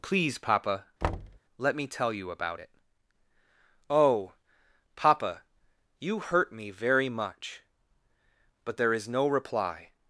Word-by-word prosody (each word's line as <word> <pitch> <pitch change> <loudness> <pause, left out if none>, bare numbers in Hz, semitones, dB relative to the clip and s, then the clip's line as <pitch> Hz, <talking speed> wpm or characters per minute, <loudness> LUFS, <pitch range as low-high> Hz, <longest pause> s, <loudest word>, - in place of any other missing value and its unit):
Please, 170 -9 +1
papa, 100 -2 +1 0.7
let 140 +4 +1
me 145 -2 -3
tell 120 -3 -1
you 100 -4 -7
about - - -5
it. - - -18 1.2
Oh! 140 - +4 0.6
papa, - - +3 0.6
you 205 +9 -3
hurt 180 - +2
me 110 -2 -11
very 130 +7 +2
much." 105 -6 -7 1.0
But - - -7
there 115 -1 +4
is 115 0 -3
no 130 +4 +2
reply. 140 -2 -2
125 Hz, 120 wpm, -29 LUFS, 105-145 Hz, 1.2 s, Oh